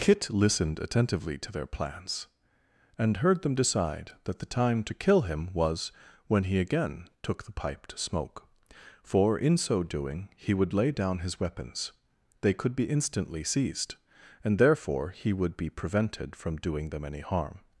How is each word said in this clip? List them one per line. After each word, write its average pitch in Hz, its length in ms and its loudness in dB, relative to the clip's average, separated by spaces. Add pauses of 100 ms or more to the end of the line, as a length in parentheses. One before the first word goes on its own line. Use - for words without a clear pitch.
Kit 202 300 4
listened 98 480 2
attentively 82 580 0
to - 140 -12
their 73 160 -6
plans - 580 -8 (720)
and 110 200 2
heard 175 260 2
them 139 100 2
decide 92 600 0 (100)
that - 160 -6
the - 80 -8
time 120 360 0
to - 120 -8
kill 190 260 4
him 87 320 -4
was, 82 380 0 (360)
when 101 180 4
he 95 140 2
again 90 480 -2 (140)
took - 220 -6
the - 80 -16
pipe - 340 -6
to - 140 -14
smoke; - 500 -6 (540)
for, 101 340 4
in 165 200 4
so 101 260 0
doing, 78 520 -6
he - 200 0
would 95 180 2
lay 107 180 2
down 92 280 -2
his 87 200 -6
weapons. 85 520 -6 (500)
They 98 140 4
could 127 200 -2
be 123 140 0
instantly 101 540 -2
seized, - 500 -2 (500)
and 107 140 2
therefore 92 540 4
he 104 220 -2
would 92 220 0
be 80 140 -4
prevented 92 680 -2
from 80 220 -6
doing 76 320 -4
them 76 160 -6
any 73 160 -8
harm. 85 380 -2 (220)